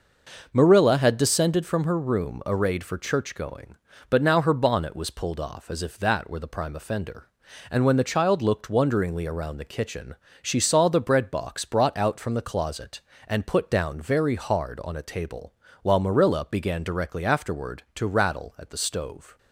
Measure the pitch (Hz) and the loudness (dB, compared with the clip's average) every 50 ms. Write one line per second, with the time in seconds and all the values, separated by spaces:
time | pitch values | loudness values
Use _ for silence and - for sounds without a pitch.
0 | _ _ _ _ _ - - - - _ - 123 147 170 196 202 165 117 123 139 | _ _ _ _ _ -20 -20 -20 -20 _ 4 6 8 10 10 8 8 6 4 6
1 | 135 120 117 117 139 - - - 160 160 160 180 170 - - 165 151 160 175 170 | 4 2 4 4 0 2 2 2 2 2 2 0 -2 0 -2 0 0 0 -2 -2
2 | 143 127 123 101 85 69 60 - - - 101 98 101 95 90 90 87 - 92 90 | 0 0 0 0 0 -4 -6 -8 -4 -4 0 0 2 0 0 -2 -4 -6 -8 -8
3 | - - - 139 131 - - - 78 69 - - - - - _ _ _ - - | -4 -2 -2 -2 -2 -6 -10 -8 -8 -10 -10 -14 -18 -20 -20 _ _ _ -20 -20
4 | - _ - 127 143 156 156 170 143 160 156 127 131 123 120 98 80 - - - | -2 _ 2 4 4 4 4 4 4 2 2 4 2 2 2 2 0 -2 -6 -8
5 | 82 - - - 95 85 82 80 78 - - - - - 85 80 90 85 - - | -8 -8 -6 -6 -6 -6 -4 -6 -8 -8 -10 -14 -10 -10 -8 -6 -6 -8 -6 -2
6 | 101 107 113 82 - - 82 80 78 76 - - 80 76 73 76 - - 110 107 | 0 0 0 0 -2 -8 -8 -10 -10 -8 -6 -6 -6 -6 -8 -10 -6 -6 -4 -4
7 | 90 - - - - _ _ _ _ - - - - - - 123 127 135 131 127 | -4 -8 -12 -16 -20 _ _ _ _ -20 -20 -20 -14 -2 0 2 4 4 4 4
8 | 127 - - 160 165 185 202 160 117 107 107 - - - 104 120 139 143 120 104 | 2 0 0 2 2 2 2 2 2 0 0 0 -4 -2 0 2 2 2 2 2
9 | 92 87 82 85 85 80 80 82 80 78 76 71 80 _ - - 113 - - 65 | 0 0 -2 -4 -4 -4 -4 -6 -6 -6 -8 -10 -12 _ -6 -6 -6 -6 -8 -14
10 | 62 64 - _ _ _ - - - - - 123 - - - 156 165 175 160 165 | -12 -14 -18 _ _ _ -20 -12 -8 -2 -2 0 0 4 4 4 4 4 2 0
11 | 120 - 135 131 117 - - 78 - - - - - _ - 110 123 139 - - | 2 2 2 2 2 0 -6 -6 -6 -6 -10 -10 -10 _ 2 2 2 2 2 0
12 | 104 107 - - - 120 117 117 - - - 98 80 78 76 - - - - - | 0 0 0 -2 -6 -4 -4 -4 -6 -4 -4 -2 -2 -2 -6 -10 -14 -16 -16 -20
13 | _ _ - - - - 107 107 101 - - 180 - _ - 101 85 78 71 82 | _ _ -20 -20 -8 -4 -4 -2 -2 0 0 0 0 _ 0 0 0 -2 -6 -8
14 | 80 - 135 156 156 147 123 98 - - 110 90 69 62 62 - - 87 82 78 | -4 0 0 2 2 0 -2 -2 -2 -2 -2 -2 -2 -6 -10 -10 -8 -8 -8 -8
15 | - - - 92 85 - - 53 - - _ _ _ - - _ _ 95 98 95 | -10 -8 -8 -8 -8 -6 -10 -12 -14 -16 _ _ _ -20 -20 _ _ 4 4 4
16 | 95 95 95 131 185 180 - 78 71 _ - 98 - 98 85 85 82 90 85 90 | 4 2 4 4 4 4 2 -2 -2 _ -4 -2 -2 -2 -2 -2 -4 -4 -2 -4
17 | 87 - - 87 85 107 143 147 - - 85 71 67 62 62 - _ _ _ - | -4 -4 -6 -4 0 0 -2 -2 -2 -6 -6 -6 -6 -10 -10 -12 _ _ _ -6
18 | 117 101 92 110 101 90 73 - - - _ - - _ - - - - - 92 | -6 0 2 2 2 2 0 -4 -10 -12 _ -18 -18 _ -8 -8 -6 -6 -4 -6
19 | 73 62 50 50 - - - _ _ _ | -8 -8 -12 -16 -20 -20 -20 _ _ _